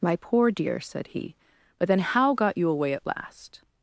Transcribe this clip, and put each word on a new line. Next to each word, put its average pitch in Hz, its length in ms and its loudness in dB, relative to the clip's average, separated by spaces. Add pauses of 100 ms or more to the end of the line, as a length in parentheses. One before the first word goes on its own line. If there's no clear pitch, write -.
My 170 160 2
poor 233 360 2
dear, - 300 -4
said - 280 -10
he. - 260 -10 (420)
But 180 120 -2
then, 190 100 4
how 262 340 2
got 214 240 0
you 175 120 0
away 147 240 0
at - 120 -6
last? - 560 -10 (220)